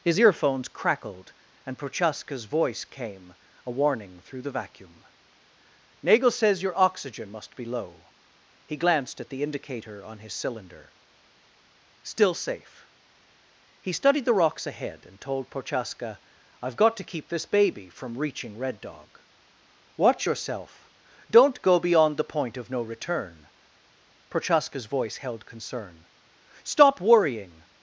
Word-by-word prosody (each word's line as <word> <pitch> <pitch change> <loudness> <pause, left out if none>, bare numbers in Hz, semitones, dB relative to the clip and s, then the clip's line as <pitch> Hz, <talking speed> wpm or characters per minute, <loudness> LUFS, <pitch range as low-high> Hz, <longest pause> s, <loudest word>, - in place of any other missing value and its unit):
His 170 +2 +2
earphones 145 - +5
crackled 140 - -4 0.3
and 130 -1 -8
Prochaska's 145 -4 -2
voice 140 -1 -1
came, 95 -8 -12 0.3
a 125 - -5
warning 120 -9 -1
through 130 +7 -12
the 140 +2 -6
vacuum: 95 -7 -10 1.0
"Nagel 245 +2 +6
says 205 -6 +2
your 190 -2 -2
oxygen 185 - 0
must 110 +1 -14
be 125 - -9
low." 90 -9 -8 0.6
He 150 - -7
glanced 160 -9 +1
at 120 - -12
the 135 +1 -5
indicator 120 -8 -7
on 110 +1 -13
his 105 -1 -12
cylinder. 105 -8 -8 1.1
Still 205 -5 +2
safe. - - -8 0.9
He 185 - -5
studied 280 - +3
the 240 - +4
rocks 170 -7 +2
ahead - - -8
and 95 +3 -23
told 135 -1 -5
Prochaska: - - -5 0.4
"I've 125 -1 -6
got 225 +1 +5
to - - -7
keep 160 -5 -9
this 170 -2 -3
baby 205 - +2
from 115 +7 -11
reaching 135 -7 -5
Red 130 -4 -5
Dog." - - -16 0.8
"Watch - - +4
yourself. - - -5 0.4
Don't 250 +4 +7
go 180 -2 +5
beyond 160 -4 +4
the 155 - 0
point 135 -5 -4
of 125 0 -10
no 125 -2 -2
return." 115 - -6 0.8
Prochaska's 130 -4 0
voice 115 -1 -3
held 120 -5 -8
concern. 110 -7 -11 0.6
"Stop 280 -8 +6
worrying." 120 - +4
135 Hz, 135 wpm, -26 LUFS, 110-175 Hz, 1.1 s, Don't